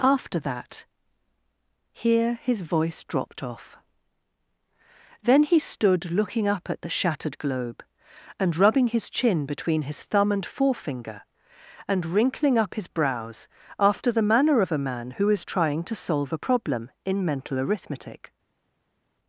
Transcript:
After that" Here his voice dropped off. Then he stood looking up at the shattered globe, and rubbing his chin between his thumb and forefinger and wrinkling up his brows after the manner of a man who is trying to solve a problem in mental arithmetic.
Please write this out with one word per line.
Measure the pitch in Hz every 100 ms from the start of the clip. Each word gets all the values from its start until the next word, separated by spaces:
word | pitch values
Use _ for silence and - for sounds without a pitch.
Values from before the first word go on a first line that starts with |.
After | 269 277 - 170
that" | 143 123 - - - _ _ _ _ _ _ _ _ _ _
Here | - 233 226 233 240
his | - 220
voice | 165 160 165 -
dropped | - 143 - -
off. | 127 117 - - _ _ _ _ _ _ _ _ _ _ _ _ - -
Then | 220 277
he | 302 330
stood | - - 208 180 165
looking | 175 208 233 202
up | 196 -
at | -
the | 170
shattered | - 180 151 151 -
globe, | 143 131 120 117 - _ _ - - -
and | 190 156
rubbing | 202 240 247
his | 233 -
chin | - 247 170
between | 139 147 - 156
his | 143 151
thumb | - 202 202
and | 202
forefinger | 185 - 269 247 - 127 113 104 - _ _ - - - -
and | 190
wrinkling | 165 190 254 - 294 240
up | 208
his | - 180
brows | - 143 123 113 110 - _ - -
after | 202 202 254
the | 220
manner | 208 226 302 269
of | 190
a | 147
man | 139 123 120
who | - 202
is | 208
trying | - 190 156 147
to | 170
solve | 220 - 147 143
a | 160
problem | - 247 - 120 113 _ -
in | 196
mental | 180 139 - 131
arithmetic. | 135 202 - 165 - 113 - _ _ _ _ _ _ _ _ _